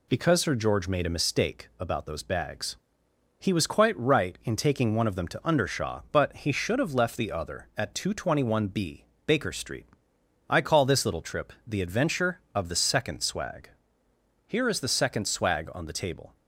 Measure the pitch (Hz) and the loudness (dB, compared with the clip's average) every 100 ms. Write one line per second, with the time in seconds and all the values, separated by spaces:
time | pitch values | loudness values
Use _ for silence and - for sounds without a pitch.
0 | _ 127 - 175 - 123 107 104 90 92 | _ 0 4 4 2 2 2 2 0 -2
1 | 85 82 - - 85 - - _ 87 78 | 0 0 0 2 0 -2 -20 _ -4 -4
2 | 78 76 - 90 71 73 - - _ _ | -4 -10 -4 -4 -4 -8 -10 -10 _ _
3 | _ _ _ _ - 170 - - 220 - | _ _ _ _ 0 2 2 4 2 2
4 | 120 127 92 - - 107 151 135 117 107 | 4 4 4 -4 -4 0 0 2 2 2
5 | 113 92 85 - 160 156 87 - 65 64 | 0 0 -6 -4 0 2 0 -2 -6 -6
6 | - 147 139 - 147 135 - 247 220 127 | 2 2 2 0 -4 -2 -2 -2 0 2
7 | 117 - 104 82 76 67 - - 104 - | 2 0 -4 -4 -6 -10 -10 -6 -6 -4
8 | 180 - 180 147 123 110 101 101 87 73 | -4 -2 0 2 2 2 0 -2 -4 -8
9 | _ _ - 151 95 - - 65 - _ | _ _ 0 0 0 -8 -10 -12 -14 _
10 | _ _ _ _ _ 147 135 156 131 135 | _ _ _ _ _ 0 6 4 6 2
11 | 110 85 - 85 - - - 104 90 101 | 2 -4 -6 -8 -10 -16 -6 -4 -2 0
12 | 156 - 180 175 _ 104 85 85 - 135 | 0 0 -2 -4 _ -4 -2 -2 0 0
13 | - 76 - 87 69 - - _ _ _ | -2 -6 -6 -4 -8 -8 -20 _ _ _
14 | _ _ _ _ _ 208 254 185 123 - | _ _ _ _ _ -2 0 -2 -2 0
15 | 131 117 101 - 95 80 82 - 80 - | 0 0 -4 0 2 0 -4 -10 -8 -6
16 | 92 76 - _ | -6 -6 -14 _